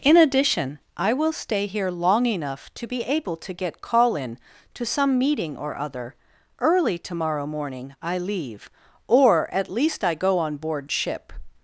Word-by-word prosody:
In 305 +5 +8
addition, 270 - +4 0.2
I 195 +6 +2
will 310 +4 +1
stay 205 -9 -2
here 195 -2 -2
long 180 +7 +3
enough 150 - -3
to 235 - -8
be 250 -1 -3
able 255 - -2
to 185 +3 -9
get 180 -2 -6
call 235 0 +3
in 125 -4 -6 0.3
to - - -6
some 270 +2 +2
meeting 255 - 0
or 150 +2 -6
other. 130 -3 -7 0.4
Early 320 - +3
tomorrow 160 -4 -3
morning 140 -3 -7
I 175 +2 -2
leave, 175 - -6 0.4
or 250 0 +6
at 195 0 -1
least 280 - 0
I 175 -4 +2
go 190 +3 +1
on 155 -3 -1
board 145 -2 -5
ship." - - -2
185 Hz, 170 wpm, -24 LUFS, 150-245 Hz, 0.4 s, In